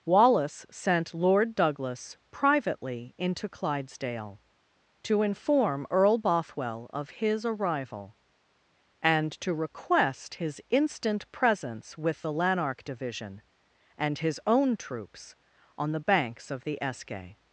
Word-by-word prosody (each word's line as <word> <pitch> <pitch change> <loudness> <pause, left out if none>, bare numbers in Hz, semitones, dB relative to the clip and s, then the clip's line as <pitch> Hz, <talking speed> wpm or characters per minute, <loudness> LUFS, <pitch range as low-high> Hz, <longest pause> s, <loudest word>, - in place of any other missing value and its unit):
Wallace 185 - +6
sent 175 -3 0
Lord 190 +7 +4
Douglas 135 - -1
privately 130 - +1
into 180 +3 -3
Clydesdale, 125 - -5 0.6
to 215 -1 +2
inform 205 - +1
Earl 195 +5 +6
Bothwell 145 - -2
of 145 +1 -6
his 220 0 -1
arrival, 140 - -3 0.9
and 155 -1 +4
to 180 - -1
request 160 - 0
his 155 -5 -6
instant 240 -6 0
presence 155 - 0
with 160 0 -2
the 160 -2 -3
Lanark 170 -5 0
division 115 -7 -8 0.5
and 150 -1 -1
his 160 -1 -1
own 245 +2 +4
troops 120 - -11 0.4
on 150 +1 -2
the 160 - -2
banks 150 - +1
of 135 -3 -7
the 150 -2 -5
Eske. 110 -7 -7
155 Hz, 115 wpm, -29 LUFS, 130-205 Hz, 0.9 s, Wallace